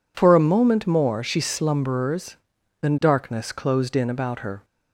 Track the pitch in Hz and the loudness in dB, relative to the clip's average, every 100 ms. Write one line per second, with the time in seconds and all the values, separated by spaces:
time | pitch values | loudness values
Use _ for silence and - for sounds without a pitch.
0 | _ - 180 170 151 196 240 220 180 165 | _ 2 6 6 6 2 2 2 0 0
1 | 135 107 127 165 - - 156 147 131 127 | 0 -2 -4 -6 -6 -4 -2 -2 -2 -2
2 | 127 175 - - _ _ _ _ 147 147 | -4 -6 -8 -20 _ _ _ _ -2 2
3 | 160 139 - 113 - - 143 131 127 135 | 2 2 -2 -10 -8 -6 -2 -2 0 -2
4 | 120 123 127 123 104 98 _ _ _ | -2 -4 -6 -8 -10 -12 _ _ _